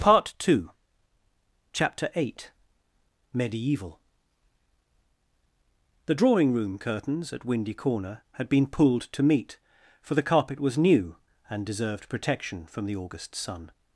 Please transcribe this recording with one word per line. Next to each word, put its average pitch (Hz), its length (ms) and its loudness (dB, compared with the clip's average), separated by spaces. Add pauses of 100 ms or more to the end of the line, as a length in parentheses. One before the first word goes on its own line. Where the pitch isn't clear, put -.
PART 208 380 6
TWO 104 320 2 (1000)
Chapter - 420 -2
eight - 340 -6 (840)
Medieval 117 640 -4 (2000)
The 156 80 2
drawing 175 380 4
room 101 260 -2
curtains 139 520 -6
at 123 140 -12
Windy 110 300 -2
Corner 107 560 -4
had - 180 -8
been 139 160 4
pulled 135 380 2
to - 180 -6
meet, 143 380 2 (420)
for - 140 -6
the 151 80 2
carpet 143 360 0
was 135 160 -2
new 135 420 4 (340)
and 104 160 -6
deserved 107 420 -6
protection 113 560 -6
from 101 220 -8
the 104 80 -4
August - 400 -12
sun. 85 340 -10 (260)